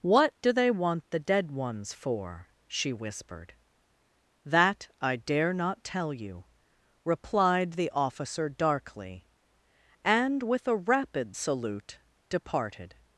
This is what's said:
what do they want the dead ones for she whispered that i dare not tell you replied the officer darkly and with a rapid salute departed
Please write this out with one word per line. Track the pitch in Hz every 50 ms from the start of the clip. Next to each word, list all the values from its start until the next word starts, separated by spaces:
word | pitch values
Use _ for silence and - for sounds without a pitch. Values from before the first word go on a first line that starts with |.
what | - 175 208 262 311 320 _ _
do | - 240
they | 240 247 247 247
want | 233 185 175 175 170 170 - _
the | - 165
dead | 147 - 196 202 185 151
ones | 139 135 131 123 113 104 101 - -
for | - - 135 120 104 95 87 87 85 87 _ _ _ _
she | _ - - - 143
whispered | 123 107 113 107 104 - - - 90 82 85 - - _ _ _ _ _ _ _ _ _ _ _ _ _ _ _ _ _ _
that | 143 156 170 175 190 202 _ - - _ _
i | - 131 131
dare | 120 - - 147 147 156 175 185
not | 185 175 180 196 _ _
tell | - - 185 170 156 143
you | 120 107 98 92 87 - _ _ _ _ _ _ _ _ _ _ _ _
replied | 165 170 - - - - 208 190 180 180 185 185 175 165
the | 175 175 -
officer | - 143 139 131 - - 147 - - - 160 147
darkly | 135 - 165 156 147 135 _ - - 104 98 92 92 90 _ _ _ _ _ _ _ _ _ _ _ _ _ _ _ _ -
and | 185 214 233 254 269 277 277
with | 247 220 247 247 _
a | 262 233
rapid | 208 175 202 254 277 269 - - 139 123 104 92
salute | - - - 139 127 117 110 104 101 _ - - - _ _ _ _ _ _
departed | - 175 _ - - 143 117 104 - - 90 95 - _ _ _ _